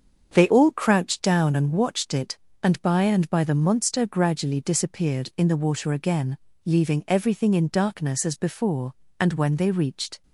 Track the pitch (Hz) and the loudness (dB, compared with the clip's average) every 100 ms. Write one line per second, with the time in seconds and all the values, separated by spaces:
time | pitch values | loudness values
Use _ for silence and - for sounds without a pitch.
0 | _ _ _ - 175 233 311 - - 196 | _ _ _ 2 6 6 4 2 2 2
1 | 180 - 196 175 156 143 143 165 240 - | 2 -4 0 2 2 2 0 0 -2 -4
2 | - 139 135 - - - 190 170 180 175 | -6 -6 -6 -12 -18 -2 0 0 0 2
3 | 202 208 165 170 156 147 160 226 - 262 | 2 0 0 0 0 0 2 0 -2 -4
4 | 226 180 175 160 143 139 - 165 190 - | -4 0 0 0 -4 -4 -2 -2 -4 -4
5 | 165 131 127 - 175 160 151 147 151 147 | -2 -2 -6 -2 0 2 -2 -2 -4 -4
6 | 180 170 131 135 - - - 165 156 151 | -2 -2 -4 -8 -14 -12 0 0 2 -2
7 | - 190 226 202 220 185 165 190 202 - | 0 0 0 0 0 2 0 0 -4 -4
8 | 147 135 165 147 175 - 220 143 127 - | -6 -4 -6 -4 -6 -4 -4 -4 -6 -12
9 | - _ 180 156 147 151 185 185 139 - | -20 _ -2 0 -2 0 0 0 -4 -4
10 | - - _ | -14 -14 _